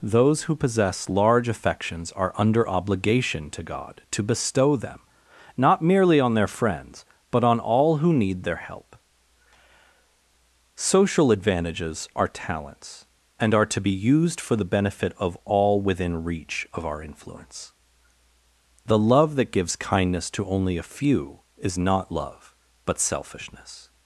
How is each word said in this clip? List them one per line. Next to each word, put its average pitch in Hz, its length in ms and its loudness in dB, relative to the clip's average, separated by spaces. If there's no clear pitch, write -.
Those 127 400 4
who 160 120 -2
possess 110 540 0
large 113 380 4
affections 85 640 -4
are 92 220 -2
under 110 320 2
obligation 95 840 -2
to - 100 -12
God 71 480 -12
to - 140 -4
bestow 131 520 0
them, - 260 -10
not 156 280 2
merely 180 360 4
on 123 140 2
their 107 140 4
friends, 85 580 -6
but 120 140 2
on 117 160 4
all 127 380 2
who 165 140 2
need 95 300 0
their 87 140 -4
help. - 400 -16
Social 190 560 4
advantages 87 840 0
are 101 120 0
talents, - 800 -10
and 110 140 2
are 107 120 4
to 107 160 -4
be 101 100 0
used 139 480 0
for - 160 -2
the 104 100 -2
benefit 101 520 -2
of 92 180 -4
all 101 360 2
within 87 420 -2
reach 82 500 -8
of 82 120 -8
our 76 160 -6
influence. - 720 -18
The 110 140 4
love 139 360 4
that 127 160 0
gives 90 240 -2
kindness 90 560 -2
to 101 140 -6
only 92 320 -2
a 80 60 -6
few 110 580 -2
is 90 200 -4
not 92 340 0
love, 73 440 -10
but - 140 -2
selfishness. - 920 -8